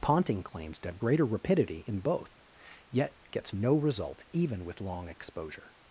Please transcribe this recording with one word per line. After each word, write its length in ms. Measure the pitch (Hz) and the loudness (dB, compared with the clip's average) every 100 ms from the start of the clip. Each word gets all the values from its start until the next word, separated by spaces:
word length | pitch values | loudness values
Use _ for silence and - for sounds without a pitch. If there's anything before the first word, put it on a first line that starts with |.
Ponting 400 | - 160 180 101 | 4 4 4 -2
claims 380 | - 90 78 78 | -4 -10 -10 -8
to 100 | 90 | -8
have 120 | 90 | -2
greater 280 | 117 156 | 2 4
rapidity 580 | 131 107 - 185 117 82 - | 4 0 2 4 4 -2 -4
in 140 | 98 | -2
both, 380 | 95 175 - - - - - - - | 0 -2 -4 -20 -20 -20 -20 -20 -2
yet 260 | 120 143 - - | 0 0 -6 -8
gets 240 | - - | -6 -4
no 200 | 98 117 | 0 4
result 500 | 151 147 107 76 - - | 4 4 0 -4 -8 -4
even 340 | 170 170 101 | 0 0 0
with 160 | 85 - | -6 -6
long 280 | 98 90 85 | -6 -4 -6
exposure. 640 | 82 - - 80 - - - - | -10 -10 -8 -8 -12 -18 -20 -20